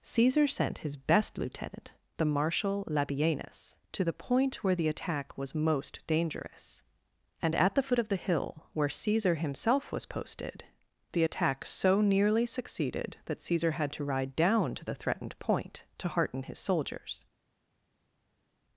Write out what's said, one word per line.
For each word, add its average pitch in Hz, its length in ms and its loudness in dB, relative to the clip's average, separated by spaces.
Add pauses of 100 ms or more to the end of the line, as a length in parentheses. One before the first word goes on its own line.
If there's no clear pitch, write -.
Caesar 262 440 6
sent - 320 0
his 143 180 -6
best 175 400 2
lieutenant, - 540 -6 (240)
the 165 80 0
Marshal 160 640 0
Labienus, 147 880 -2 (160)
to - 100 -4
the 165 120 2
point 262 500 0
where 185 120 4
the 160 120 0
attack 151 500 -4
was 139 160 -4
most 156 520 0
dangerous, - 760 -2 (600)
and 160 120 2
at 180 220 2
the 269 60 4
foot 247 160 0
of 220 100 -2
the 196 80 0
hill - 560 -2
where 147 160 0
Caesar 208 460 2
himself 160 580 0
was - 140 -4
posted, - 580 -6 (480)
the 165 120 2
attack 160 420 0
so 196 360 4
nearly 208 460 4
succeeded - 760 -4
that - 160 -4
Caesar 165 320 0
had 147 180 -2
to - 140 -6
ride 135 320 -2
down 175 360 2
to - 120 -10
the 123 100 -4
threatened - 460 -4
point - 420 -2 (160)
to - 80 -6
hearten 151 380 -2
his - 160 -6
soldiers. - 640 -2 (1500)